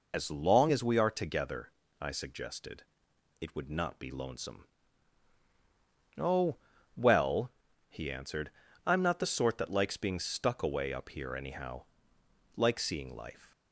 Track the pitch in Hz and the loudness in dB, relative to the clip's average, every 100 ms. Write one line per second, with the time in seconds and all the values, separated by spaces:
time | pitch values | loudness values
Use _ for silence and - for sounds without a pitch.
0 | _ 80 - 73 80 113 156 135 117 117 | _ -6 -4 0 6 6 6 2 2 4
1 | 107 - 80 78 67 65 60 _ _ _ | 2 0 -2 -2 -2 -6 -10 _ _ _
2 | 73 - 69 69 58 - - 62 - _ | -6 -6 -8 -8 -8 -10 -12 -16 -18 _
3 | _ _ _ _ 80 - 69 78 82 - | _ _ _ _ -8 -8 -6 -2 -2 -4
4 | 65 65 65 64 - 50 - _ _ _ | -10 -8 -8 -8 -10 -12 -20 _ _ _
5 | _ _ _ _ _ _ _ _ _ _ | _ _ _ _ _ _ _ _ _ _
6 | _ - 165 185 175 123 _ _ _ - | _ -4 0 2 2 -2 _ _ _ 4
7 | 120 98 67 78 127 _ _ _ _ - | 8 8 6 0 -2 _ _ _ _ -8
8 | 73 67 73 78 76 _ _ - - 185 | -6 -6 -6 -6 -6 _ _ -8 0 2
9 | 180 175 180 - 117 - - 98 101 - | 2 0 -2 2 2 2 0 2 0 0
10 | 101 90 - - 127 120 80 71 69 65 | -2 -2 -4 -2 -2 0 -2 0 -2 -4
11 | - - 65 65 67 67 65 64 - _ | -8 -8 -6 -6 -8 -8 -8 -10 -14 _
12 | _ _ _ _ _ - 117 117 - 78 | _ _ _ _ _ 0 2 2 -4 -6
13 | 65 58 58 - - _ _ | -8 -12 -14 -16 -20 _ _